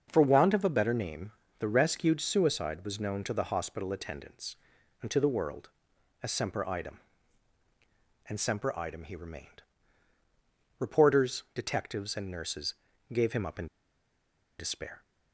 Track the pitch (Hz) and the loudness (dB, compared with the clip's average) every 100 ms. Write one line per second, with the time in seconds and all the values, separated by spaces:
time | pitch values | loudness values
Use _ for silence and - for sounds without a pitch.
0 | _ 160 143 139 180 208 185 127 104 120 | _ 6 8 8 6 4 2 2 2 0
1 | 90 76 104 _ _ _ 110 117 160 - | -2 -8 -12 _ _ _ 2 2 2 2
2 | 160 156 - 208 160 - 78 80 98 101 | 0 0 0 2 2 0 -6 -6 -8 -4
3 | 104 101 98 107 98 101 - - 95 98 | -4 -2 -2 -2 0 -2 -2 -6 -6 -6
4 | - 73 - - - - _ _ _ _ | -6 -10 -12 -14 -14 -14 _ _ _ _
5 | - 143 143 117 78 71 - _ _ _ | -2 2 2 2 -2 -6 -16 _ _ _
6 | _ _ - - 107 104 92 90 85 - | _ _ -8 -4 -2 -2 -4 -4 -6 -14
7 | _ _ _ _ _ _ _ _ _ _ | _ _ _ _ _ _ _ _ _ _
8 | _ _ - 104 - 104 131 82 82 80 | _ _ -10 -4 -2 -2 -4 -4 -8 -8
9 | 80 82 82 76 73 - _ _ _ _ | -12 -12 -10 -12 -16 -20 _ _ _ _
10 | _ _ _ _ _ _ _ _ 120 - | _ _ _ _ _ _ _ _ 0 6
11 | 147 139 127 - - - - 117 - 107 | 8 8 2 -2 -8 -8 -4 -4 -4 -8
12 | 101 - 95 90 82 - - - _ _ | -6 -8 -8 -8 -8 -8 -8 -12 _ _
13 | _ 120 113 120 90 - 85 _ _ _ | _ 0 0 0 -4 -6 -10 _ _ _
14 | _ _ _ _ _ - - - - - | _ _ _ _ _ -12 -10 -8 -10 -14
15 | _ _ _ | _ _ _